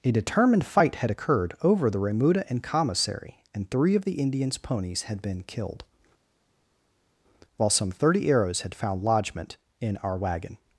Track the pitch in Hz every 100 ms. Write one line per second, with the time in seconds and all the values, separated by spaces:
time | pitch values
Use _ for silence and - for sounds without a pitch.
0 | 127 113 - - 247 220 - - 156 -
1 | 117 - - 127 87 - 170 208 123 98
2 | 101 110 143 185 - 123 - 156 151 90
3 | - 98 - _ _ 104 95 127 170 202
4 | 196 175 139 131 131 - - 117 92 87
5 | - 101 101 92 - - 95 - - _
6 | _ _ _ _ _ _ _ _ _ _
7 | _ _ _ _ - - 107 - 98 -
8 | 151 196 147 131 92 85 95 - 107 95
9 | 107 110 98 90 - - _ _ 110 98
10 | 98 92 95 85 98 113 _